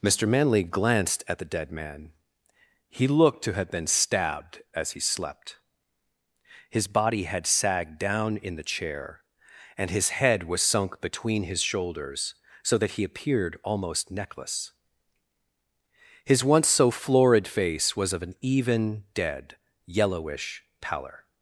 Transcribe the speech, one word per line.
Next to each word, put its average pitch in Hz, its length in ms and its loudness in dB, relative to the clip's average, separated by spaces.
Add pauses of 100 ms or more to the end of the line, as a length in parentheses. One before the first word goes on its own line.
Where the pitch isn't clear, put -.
Mister 101 240 2
Manley 117 380 4
glanced 98 640 0
at 87 100 -4
the 87 80 -10
dead 78 260 -6
man. 78 400 -12 (800)
He - 180 0
looked 147 360 4
to 110 100 -2
have 92 180 -2
been 82 160 -4
stabbed 78 760 -2 (100)
as 80 180 -4
he - 80 -12
slept. - 580 -6 (1120)
His 104 180 -2
body 107 360 2
had 85 220 -4
sagged 87 540 0
down 107 380 0
in 95 180 -8
the 78 80 -10
chair, 71 580 -8 (560)
and 95 120 -2
his 95 200 0
head 113 360 2
was 87 180 -2
sunk - 380 0
between 107 420 -2
his 87 180 -4
shoulders, 78 720 -4 (300)
so - 140 2
that 107 140 0
he 107 120 -4
appeared 98 600 -2
almost 98 480 -4
neckless. - 600 -8 (1500)
His 127 180 6
once 151 240 6
so 127 240 6
florid 127 580 4
face 85 500 -2
was 95 160 -2
of 87 100 -4
an 90 180 -8
even, 117 640 0 (100)
dead, 71 420 -6 (300)
yellowish 87 800 -4 (160)
pallor. - 440 -10 (180)